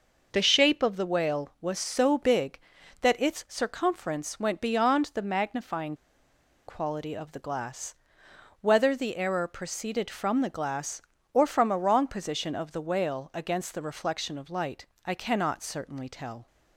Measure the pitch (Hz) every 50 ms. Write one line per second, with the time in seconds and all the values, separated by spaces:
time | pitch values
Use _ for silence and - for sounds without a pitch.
0 | _ _ _ _ _ _ - 196 190 - - - 277 294 294 _ 262 226 196 185
1 | 190 180 175 175 165 151 147 147 143 - _ _ - 175 190 - - - - -
2 | 254 277 294 - - 254 247 190 135 139 - _ _ _ _ - - - - _
3 | - 247 240 - 247 311 - - - _ - - 247 - - - 339 359 349 -
4 | - 170 156 147 151 - - - 214 214 190 - - 233 226 220 226 247 269 294
5 | 285 - _ 220 202 202 190 190 208 - - 247 - - 175 165 156 151 151 _
6 | _ _ _ _ _ _ _ _ _ _ _ _ _ - - - 165 151 151 151
7 | 151 151 151 - 156 151 - - - 147 143 131 120 123 131 - - - - _
8 | _ _ _ _ - - - - - - _ _ - 214 214 220 240 269 277 254
9 | 269 220 - - 185 190 190 180 175 170 - - 185 170 - - - 220 220 233
10 | 196 - - - - 196 220 269 262 185 - 160 151 139 135 139 147 - - -
11 | _ _ _ _ _ _ - 254 294 285 - 277 240 220 196 180 180 196 214 254
12 | 277 262 - 202 165 - 156 - - 165 139 107 160 151 - 165 151 160 180 196
13 | 185 151 139 135 135 - - 165 160 - 175 180 180 - - 175 151 151 147 -
14 | - 175 160 - - - 151 143 139 151 170 180 170 143 - - - _ _ _
15 | _ - 185 - - - 240 208 180 156 131 - - - - 156 131 - 139 135
16 | 131 127 - - 147 120 113 113 120 _ _ _ _ _ _